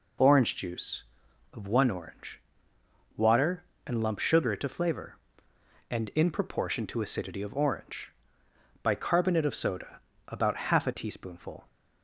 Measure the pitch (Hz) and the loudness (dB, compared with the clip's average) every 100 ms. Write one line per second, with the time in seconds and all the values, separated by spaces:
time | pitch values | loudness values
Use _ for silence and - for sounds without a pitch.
0 | _ _ 131 143 117 - 90 85 - - | _ _ 6 6 4 -2 -6 -6 -8 -10
1 | - _ _ _ _ - 98 117 135 90 | -12 _ _ _ _ -12 0 2 2 0
2 | 82 - - - _ _ _ _ _ _ | -8 -14 -16 -16 _ _ _ _ _ _
3 | _ - 110 117 156 180 _ _ - 117 | _ 2 4 6 2 -2 _ _ -6 -2
4 | 110 104 - 165 139 101 135 - 175 117 | -2 -2 4 4 4 -2 -4 -2 -2 -2
5 | 82 - _ _ _ _ _ _ _ 117 | -8 -18 _ _ _ _ _ _ _ -4
6 | 110 - 170 - - - 92 - 110 117 | -2 2 2 0 -4 -2 -2 -4 -4 -2
7 | 104 - 95 92 101 135 147 90 - - | -2 -2 -4 -6 -6 0 0 0 -8 -14
8 | - _ _ _ _ _ _ _ 113 104 | -14 _ _ _ _ _ _ _ 0 0
9 | - 175 180 170 147 - 110 92 - - | 2 2 4 2 0 0 -2 -4 -10 -18
10 | _ _ - 107 107 - - 160 - - | _ _ -14 0 0 0 0 2 0 -4
11 | 107 - 95 85 - 80 - _ _ _ | -8 -8 -12 -10 -12 -12 -18 _ _ _